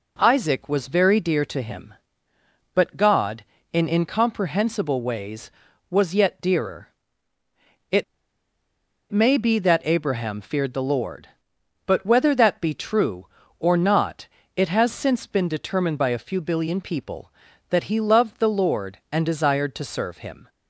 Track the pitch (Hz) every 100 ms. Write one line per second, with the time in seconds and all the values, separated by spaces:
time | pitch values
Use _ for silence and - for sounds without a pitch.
0 | _ - 208 269 156 131 - 143 131 170
1 | 185 214 170 151 147 139 113 90 110 -
2 | _ _ _ _ _ _ _ - 175 -
3 | 214 165 104 117 - _ _ 170 165 170
4 | 170 - 233 226 175 165 220 214 147 131
5 | 120 113 101 110 - _ _ _ _ 185
6 | 180 190 196 _ 180 175 104 80 - _
7 | _ _ _ _ _ _ _ _ _ 196
8 | - _ _ _ _ _ _ _ _ _
9 | _ 208 233 277 226 220 180 165 151 165
10 | 147 123 113 104 - 147 139 131 131 143
11 | 95 76 - _ _ _ _ _ - 185
12 | 190 240 294 254 220 - 165 147 - 214
13 | 143 90 - _ _ _ 170 175 185 196
14 | 92 - - _ _ - 185 196 233 -
15 | 277 247 - 196 175 151 - 190 180 147
16 | 131 120 - 185 160 165 160 190 - 151
17 | - 82 - _ _ _ _ 175 - 220
18 | 214 220 233 _ 220 202 180 117 98 95
19 | _ 160 160 151 151 139 143 - 143 -
20 | 95 85 101 65 - _